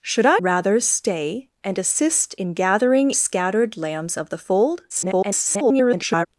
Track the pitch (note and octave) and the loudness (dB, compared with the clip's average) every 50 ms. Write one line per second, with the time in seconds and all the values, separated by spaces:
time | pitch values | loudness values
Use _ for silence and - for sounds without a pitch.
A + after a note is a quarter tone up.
0 | - - - A#3 A3 C4+ E4+ G4 F3+ F3+ F3+ F3+ F3 G3 G#3 B3 - - - - | -8 -2 0 2 4 4 4 4 2 2 0 2 2 2 2 2 2 0 -2 -2
1 | - A3 F#3 D#3+ D3 D3+ F#3 B3 C4+ _ _ _ - G3 F#3+ F#3+ F#3 - - - | -2 -2 -2 -2 -4 -4 -6 -8 -10 _ _ _ -8 -6 -4 -4 -4 -2 -2 0
2 | D4+ D#4+ - - - - - - F#3+ F3+ E3 - F#3 F#3 F#3+ A3 B3+ B3 C4 C4+ | 0 0 0 0 -2 -4 -6 -6 -6 -4 -2 0 2 2 2 2 4 4 4 4
3 | C#4 C#4 A#3 - - - - F#3 F3+ F#3 G3 A3 A#3 A3 - E3+ D#3+ D#3 D#3 D#3 | 2 2 0 -2 -2 -2 -2 -2 -2 0 0 0 0 -2 -4 -6 -6 -6 -6 -6
4 | D#3+ E3 - - D#3+ - - F3+ - - F#3 F#3+ A3+ D4 E4+ F4 _ _ - - | -6 -6 -6 -8 -6 -8 -8 -10 -2 0 2 2 2 2 0 -6 _ _ -8 -6
5 | F#3+ F3+ F#3+ F3+ F#3+ G3+ G3 - - - - G3+ C#4+ A#3 C4+ C4+ B3+ B3 A#3+ F3 | -4 0 0 0 0 0 -2 -2 -2 -2 -2 0 2 2 4 4 4 2 2 0
6 | - - - E3 F3 _ _ | -2 -2 0 -2 -2 _ _